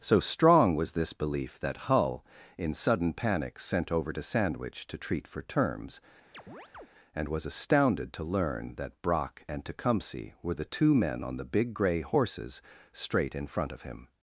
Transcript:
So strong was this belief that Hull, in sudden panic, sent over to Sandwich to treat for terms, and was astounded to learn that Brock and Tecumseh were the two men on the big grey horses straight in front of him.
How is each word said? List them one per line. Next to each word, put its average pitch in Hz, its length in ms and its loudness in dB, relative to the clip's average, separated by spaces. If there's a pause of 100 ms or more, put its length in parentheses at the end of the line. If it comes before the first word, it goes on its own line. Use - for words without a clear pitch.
So 107 160 6
strong 147 560 6
was 78 180 0
this 82 200 0
belief 71 460 -4
that 69 260 -4
Hull, 76 400 2 (320)
in 80 160 -2
sudden 85 400 2
panic, 85 460 -2
sent - 320 -2
over 80 220 0
to 73 100 -6
Sandwich 71 640 -2
to - 100 -10
treat - 300 -4
for - 160 -10
terms, 65 580 -2 (1120)
and 76 140 -4
was 76 180 -4
astounded 113 680 2
to - 100 -8
learn 71 520 -2
that - 260 -8
Brock 80 460 0
and 73 180 -6
Tecumseh 71 680 -4 (120)
were 85 120 -2
the 76 100 -4
two 151 280 2
men 73 300 2
on 65 160 -6
the 65 80 -6
big 107 300 -2
grey 90 260 2
horses 71 640 -2 (320)
straight - 420 -2
in 73 120 -4
front - 260 -4
of 64 80 -14
him. 60 260 -14 (180)